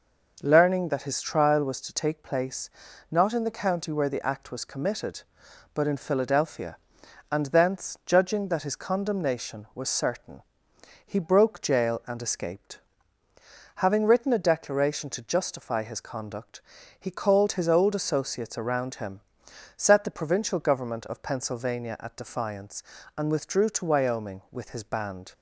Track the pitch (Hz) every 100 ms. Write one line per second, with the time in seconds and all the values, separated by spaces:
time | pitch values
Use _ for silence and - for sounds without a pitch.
0 | _ _ _ - 143 156 180 185 175 139
1 | 143 - - 160 151 151 139 131 - -
2 | 151 156 - 135 131 - - - - -
3 | _ 165 202 233 226 220 196 175 165 151
4 | 143 135 - 135 - 123 - 135 165 214
5 | 107 - - _ - - _ - 147 143
6 | - 135 127 139 165 - 87 - _ _
7 | - - _ 151 143 165 175 196 - -
8 | - 180 180 208 196 160 147 - - 190
9 | 202 202 151 123 - 107 104 - 131 -
10 | 139 120 - 69 _ _ _ _ - -
11 | _ 196 160 190 220 - - 131 117 117
12 | - 120 120 - 87 98 _ - _ _
13 | _ _ _ _ - - - - 185 214
14 | 214 240 277 226 170 160 - 139 143 147
15 | 143 - 117 175 - - - 117 107 110
16 | - 117 107 104 - - _ - - _
17 | 185 - 208 196 202 - 170 165 202 196
18 | - 143 131 - 113 - 113 123 127 -
19 | 104 98 _ _ - - - - - 202
20 | - - 147 190 220 180 151 131 120 113
21 | - - - 135 - 120 123 120 117 110
22 | 117 - 120 - 113 101 101 - - -
23 | - - 151 151 - 185 220 - 170 147
24 | 131 117 104 95 _ 123 - 117 104 113
25 | 104 92 92 -